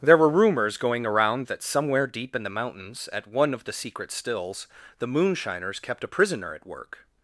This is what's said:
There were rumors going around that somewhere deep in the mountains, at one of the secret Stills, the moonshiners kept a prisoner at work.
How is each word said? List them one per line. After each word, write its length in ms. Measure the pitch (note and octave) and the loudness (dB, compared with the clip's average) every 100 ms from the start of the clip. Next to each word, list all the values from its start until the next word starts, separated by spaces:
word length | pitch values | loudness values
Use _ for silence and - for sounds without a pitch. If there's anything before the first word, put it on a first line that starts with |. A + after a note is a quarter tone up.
There 140 | C#3 E3 | 8 8
were 120 | D#3 | 8
rumors 480 | E3 A3 C#3+ G#2 - | 6 4 4 0 0
going 280 | B2 A#2+ | 0 0
around 400 | A2+ G#2+ G#2+ B2 | 0 2 2 0
that 160 | B2+ - | -4 -8
somewhere 460 | - C#3+ D3 C3+ C3+ | -2 0 2 0 0
deep 280 | A#2 B2+ | -6 -8
in 60 | B2 | -6
the 80 | G2+ | -6
mountains, 580 | G2+ A#2+ F#2 F#2+ A#2 - | -6 -6 -8 -16 -14 -10
at 140 | G#2 G#2 | -10 -6
one 260 | A#2+ D3 | 0 0
of 120 | B2 | 0
the 80 | - | -6
secret 380 | - A#2+ - F#2+ | -8 -10 -10 -10
Stills, 540 | - - A2+ F2+ F#2+ - - - _ | -8 -4 -4 -4 -8 -14 -20 -20 _
the 80 | |
moonshiners 760 | A#2+ C#3 F#3+ F3+ G#2+ F2+ F2+ - | -2 2 2 0 -4 -6 -8 -8
kept 240 | - B2 | -8 -8
a 40 | - | -6
prisoner 480 | - G3+ C#3 F2 | 0 0 0 -8
at 120 | D2+ F#2 | -12 -14
work. 400 | C#2+ - - _ _ | -16 -14 -20 _ _